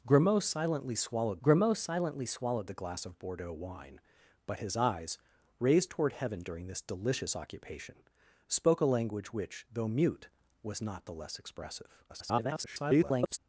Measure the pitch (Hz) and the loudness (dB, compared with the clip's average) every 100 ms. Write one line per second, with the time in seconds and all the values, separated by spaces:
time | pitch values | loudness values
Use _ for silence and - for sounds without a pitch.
0 | - 139 175 208 - 208 175 151 131 110 | 8 8 8 4 0 -2 -2 -2 -2 -4
1 | - 117 113 90 127 156 220 220 - 170 | -2 0 0 2 6 6 6 2 -2 -2
2 | 170 143 123 - 123 120 92 95 90 90 | -2 -4 -8 -4 -2 -2 -4 -6 -6 -6
3 | 92 85 92 90 87 82 87 78 69 67 | -10 -10 -8 -6 -8 -8 -10 -10 -16 -20
4 | _ _ _ _ - - 107 95 123 90 | _ _ _ _ -8 -6 -4 0 0 0
5 | 82 - _ _ _ _ 123 165 175 - | -8 -12 _ _ _ _ 4 4 4 0
6 | 147 - 127 98 85 82 90 92 - 92 | -2 0 -4 -4 -6 -8 -8 -10 -8 -2
7 | 113 131 - 87 78 - - 78 - - | 0 0 -2 -6 -8 -12 -12 -12 -12 -18
8 | _ _ _ _ _ - 165 165 147 123 | _ _ _ _ _ 0 2 4 4 4
9 | 113 104 95 113 90 - - 113 110 117 | 0 -4 -4 -6 -6 -8 -8 -4 0 2
10 | 165 - - _ _ _ 107 101 107 95 | 2 0 -14 _ _ _ -10 -6 -6 -6
11 | - 82 73 - - - - - - - | -10 -10 -10 -12 -14 -12 -12 -12 -16 -20
12 | _ - - 120 117 156 - - 147 147 | _ -16 0 0 0 -6 -8 -6 4 4
13 | 175 131 123 - | 4 2 0 -2